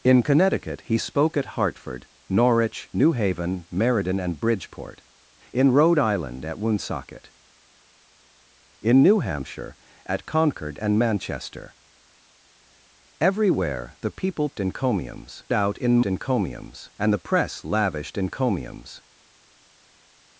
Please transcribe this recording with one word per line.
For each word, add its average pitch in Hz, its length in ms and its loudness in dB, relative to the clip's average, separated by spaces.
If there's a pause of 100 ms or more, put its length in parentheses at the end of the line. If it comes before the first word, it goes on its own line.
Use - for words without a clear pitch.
In 127 200 6
Connecticut 139 600 0
he 113 120 0
spoke 151 400 0
at - 160 -4
Hartford, 76 540 -4 (200)
Norwich, 117 640 2
New 131 200 2
Haven, 92 580 -2
Meriden, 98 500 0
and 90 200 -2
Bridgeport; 90 640 -4 (500)
in 131 180 4
Rhode 151 280 4
Island, 80 440 0
at 78 140 -6
Woonsocket; 98 720 -4 (1500)
in 127 220 6
New 202 160 6
Hampshire, 71 560 -6 (320)
at 95 180 -4
Concord 143 560 -2
and 104 160 2
Manchester. 101 760 -4 (1400)
Everywhere 120 840 0
the 107 80 -2
people 151 480 -4
encomiums 85 960 -4
out 101 260 0
in 120 260 4
encomiums, 87 960 -4
and 107 120 2
the 101 140 0
press 147 400 -2
lavished 82 500 -2
encomiums. 85 840 -4 (1400)